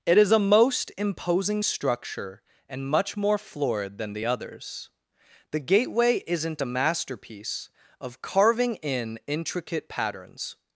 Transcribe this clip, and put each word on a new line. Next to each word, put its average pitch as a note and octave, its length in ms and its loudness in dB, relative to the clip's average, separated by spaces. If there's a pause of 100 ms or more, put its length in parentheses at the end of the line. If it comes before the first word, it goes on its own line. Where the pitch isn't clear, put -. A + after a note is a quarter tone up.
It F3 120 6
is G#3 140 6
a A3 80 6
most G#3+ 580 4
imposing G3 640 -2
structure A#2+ 800 -4 (280)
and C3+ 180 -6
much D#3+ 300 0
more G3+ 200 2
florid G#2+ 600 -2
than G#2 160 -4
the G#2+ 120 -4
others. A#2+ 680 -6 (600)
The D#3 80 -2
gateway A3 680 2
isn't D#3+ 380 -2
a C3 60 0
masterpiece B2 1040 -4 (280)
of B2 220 -10
carving A3+ 560 2
in A#2+ 500 -4
intricate E3 600 -4
patterns. G2 680 -6 (180)